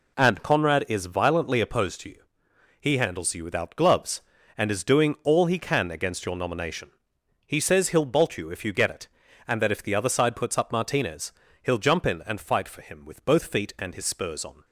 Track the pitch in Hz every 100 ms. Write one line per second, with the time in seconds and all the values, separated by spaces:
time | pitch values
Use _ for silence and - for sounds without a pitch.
0 | _ - 127 104 - 151 151 143 - 107
1 | 90 92 123 170 139 127 101 120 92 -
2 | - - _ _ _ _ _ _ 143 131
3 | 113 90 85 87 82 85 87 - 175 127
4 | - - _ _ _ - 107 98 - 139
5 | 151 143 143 160 170 180 - 147 90 82
6 | 92 87 - 90 87 87 85 - - _
7 | _ _ _ _ _ 151 - 185 180 170
8 | 143 127 165 - 80 87 110 101 107 -
9 | - _ _ - - 113 107 104 - 101
10 | 120 - 120 113 120 - - 113 113 139
11 | 101 76 - _ _ _ - 123 139 170
12 | 135 85 95 107 - 110 95 - - 78
13 | 73 - - 160 - 113 104 - 92 82
14 | - - 90 78 78 67 _